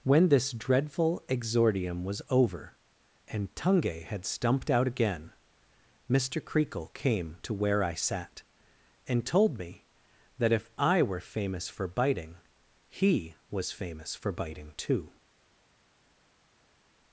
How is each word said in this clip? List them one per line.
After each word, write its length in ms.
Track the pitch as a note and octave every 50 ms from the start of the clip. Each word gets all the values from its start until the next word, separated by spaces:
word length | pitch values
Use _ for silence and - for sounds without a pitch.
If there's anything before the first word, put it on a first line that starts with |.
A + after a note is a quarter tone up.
| _
When 260 | C3 C#3 D#3 F#3 E3+
this 220 | C#3+ C3 B2+ -
dreadful 680 | - A2+ - - B2+ C3 D3+ D3+ - - E3 D#3+ F3 F3+ -
exordium 760 | - C3 B2+ A2+ A2+ A2+ A#2 A#2 A2+ G2 F#2+ F2+ F2+ F2 F2 F2+
was 200 | F#2+ G2+ G2+ - -
over, 420 | C3+ C3 B2+ G2+ F2+ D2+ C#2 - - _ _ _ _ _ _ _ _ _ _
and 260 | - - G#2+ G2+ - _
Tungay 500 | - - F3 G3 F3+ B2 G2 D#2+ D#2+ -
had 220 | - G#2+ F#2+ F#2
stumped 460 | - - - - A#2 B2+ C3+ C3 -
out 160 | C3+ A#2+ B2+
again, 420 | B2+ B2 - A#2 G#2 F2+ D#2 D#2+ - _ _ _ _ _ _ _ _ _ _ _ _ _ _ _ -
Mister 300 | B2 C3+ C3 - - D#3
Creakle 520 | - - - D3+ D3+ - - F#2 D#2+ - _
came 420 | - - C3+ A2+ F#2+ E2+ D#2+ D#2+ - -
to 100 | - A2
where 300 | G2 G#2 G2+ G2+ G#2 F#2+
I 100 | F2 E2+
sat, 480 | - - - G#2 F2+ F2 - _ - - _ _ _ _ _ _ _ _ _ _ _ _
and 160 | - B2+ A#2+ A#2+
told 360 | - - F#3 A3 G3+ C3+ G2+
me 260 | F2+ F2 F2+ - _ _ _ _ _ _ _ _ _ _ _ -
that 120 | A#2+ A2
if 200 | A2+ G#2+ - _ _
I 280 | - C#3+ D#3 F#3 F#3+ C#3+
were 160 | G2+ F#2+ F2+
famous 500 | - - - A2 G2+ F#2+ F#2+ F2+ - -
for 180 | - - G2
biting, 500 | F2 F2 A#2+ B2+ C#3+ C3 F#2+ D#2+ D#2+ E2+ - _ _ _ _ _ _ _ _ _ _
he 460 | - - F#3+ G3+ F3 A2 E2 E2 - _ _ _
was 200 | G#2 G2 F2+ -
famous 440 | - - G2 F2 D#2+ D#2 D#2 - -
for 160 | - - G#2+
biting, 420 | F2 F#2 F2 D#2 D#2 D2+ D2+ D#2 -
too. 360 | - - - C3+ G2+ D#2 - - _ _ _ _ _ _ _ _ _ _ _ _ _ _ _ _ _ _ _ _ _ _ _ _ _ _ _ _ _ _ _ _ _ _ _ _ _ _ _